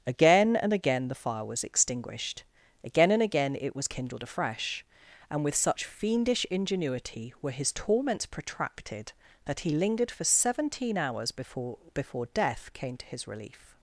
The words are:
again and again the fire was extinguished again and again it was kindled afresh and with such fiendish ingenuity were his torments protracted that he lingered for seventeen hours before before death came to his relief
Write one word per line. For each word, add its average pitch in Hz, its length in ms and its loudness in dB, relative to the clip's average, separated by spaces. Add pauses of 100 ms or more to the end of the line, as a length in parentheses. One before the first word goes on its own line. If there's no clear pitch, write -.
again 185 480 8
and 208 180 2
again 131 360 0
the 131 60 -4
fire 110 300 -4
was 110 180 -6
extinguished - 800 -2 (400)
again 170 280 6
and 220 100 4
again 143 340 2
it 135 200 -6
was - 120 -4
kindled 127 380 -6
afresh - 600 -6 (440)
and 151 140 -2
with 147 120 0
such - 280 0
fiendish 233 680 0
ingenuity 156 920 -2
were 143 100 -2
his 135 220 -2
torments 240 520 0
protracted - 840 -8 (320)
that - 180 -4
he 165 100 0
lingered 214 400 2
for - 120 -10
seventeen 247 760 0
hours 120 360 -2
before 123 460 -8 (140)
before 127 340 -4
death 160 460 -2
came 127 220 -6
to - 120 -16
his - 200 -10
relief 107 560 -14